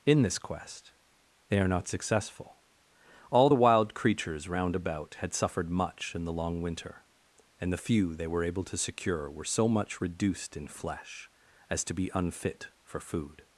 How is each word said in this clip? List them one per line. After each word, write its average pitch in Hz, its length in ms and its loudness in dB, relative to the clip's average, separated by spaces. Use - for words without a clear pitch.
In 147 200 6
this 92 160 2
quest - 540 -12
they 101 100 4
are 95 80 4
not 90 200 0
successful; - 760 -2
all 131 220 8
the 147 60 8
wild 117 400 6
creatures 87 540 0
round 90 280 0
about 82 380 -4
had - 180 -6
suffered 90 360 -2
much 87 460 -2
in 85 80 -4
the 82 100 -4
long 85 300 -2
winter, - 420 -8
and 90 140 -2
the 87 40 0
few 95 400 0
they 82 140 -6
were 85 160 0
able 87 200 -2
to - 120 -8
secure 78 540 -4
were 76 160 -12
so 113 240 2
much 104 340 0
reduced 90 540 -2
in 76 100 -8
flesh - 640 -12
as - 140 -2
to - 100 -6
be 90 180 -2
unfit - 580 -4
for - 180 -12
food. 76 460 -8